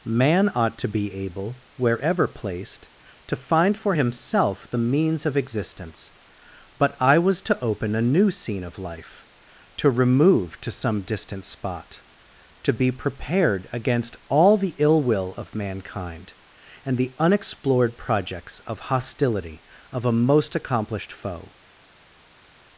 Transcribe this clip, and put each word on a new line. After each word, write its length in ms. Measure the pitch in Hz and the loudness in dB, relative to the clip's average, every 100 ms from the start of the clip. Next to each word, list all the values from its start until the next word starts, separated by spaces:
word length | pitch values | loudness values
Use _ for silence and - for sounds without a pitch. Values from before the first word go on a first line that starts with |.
Man 460 | 117 113 135 175 202 | -2 2 4 4 2
ought 240 | 123 113 - | 2 -2 -2
to 80 | 113 | -4
be 260 | 104 101 | -2 -2
able, 460 | 95 98 92 101 127 - | -4 -6 -6 -8 -8 -16
wherever 520 | - 123 117 147 175 127 | -2 0 2 0 0 -2
placed, 640 | - 104 90 107 - - _ - - - | -2 -6 -6 -8 -14 -20 _ -20 -20 -8
to 80 | |
find 420 | 131 - 160 185 208 | -8 0 2 4 2
for 160 | 208 | 0
himself 720 | 165 123 - - 214 127 95 - | 2 0 0 0 2 2 -2 -4
the 80 | 120 | -2
means 480 | 117 139 160 160 156 | 0 2 2 0 0
of 100 | 139 | -2
existence; 760 | 123 110 95 - 85 - - - - - - - - - | -2 -4 -6 -8 -12 -12 -14 -18 -20 -20 -20 -20 -20 -2
but 180 | 143 - | -2 2
I 160 | 131 156 | 4 6
was 240 | 180 180 | 4 0
to 180 | - - | 0 0
open 340 | 120 104 110 | 0 -2 0
a 60 | 110 | 0
new 300 | 120 151 208 | 2 4 2
scene 340 | - - 98 | 0 -4 -6
of 140 | 90 90 | -8 -10
life, 480 | 92 82 - - - - - - - - | -10 -10 -16 -20 -20 -20 -20 -20 -16 0
to 140 | 143 | 2
remove 680 | 120 127 131 175 143 87 - | 4 4 6 6 4 0 -8
to 100 | - | -8
some 300 | - 127 107 | -2 0 0
distant 420 | 92 107 - 98 | -2 -6 -4 -8
spot, 580 | - - 98 85 - - - - - - - - | -8 -6 -6 -8 -12 -20 -20 -20 -20 -20 -20 -2
to 100 | - | -2
be 180 | 117 127 | 2 0
prepared 760 | 127 143 131 - 185 151 95 92 | 0 -6 -6 -4 0 2 0 -4
against 420 | 120 117 120 117 - - | -4 -2 -2 -2 -12 -2
all 260 | 139 185 214 | 4 4 4
the 180 | 185 - | 0 0
ill 240 | 147 160 | 2 4
will 320 | 127 104 92 - | 2 0 -2 -8
of 180 | - | -8
mankind, 760 | 110 101 95 - 101 87 82 87 - - - - - 135 | -6 -6 -8 -8 -8 -8 -10 -16 -20 -20 -20 -20 -12 -4
and 100 | 123 | -2
the 180 | 131 - | -2 0
unexplored 800 | 165 202 - - 135 127 120 - | 2 2 0 -4 0 2 2 -2
projects 640 | - 107 92 90 - - | -2 -2 -2 -10 -10 -12
of 200 | - 110 | -10 -10
hostility 840 | - 131 - - 135 104 85 78 - - - | -2 -2 -2 0 0 0 -4 -16 -20 -20 -10
of 140 | 127 120 | -2 0
a 80 | |
most 420 | 117 123 151 147 - | 2 6 4 2 -6
accomplished 560 | - 120 104 104 - | -2 -2 -2 -6 -6
foe. 400 | - 101 85 87 - - _ - - - - _ - - - _ | -10 -10 -10 -14 -20 -20 _ -20 -20 -20 -20 _ -20 -20 -20 _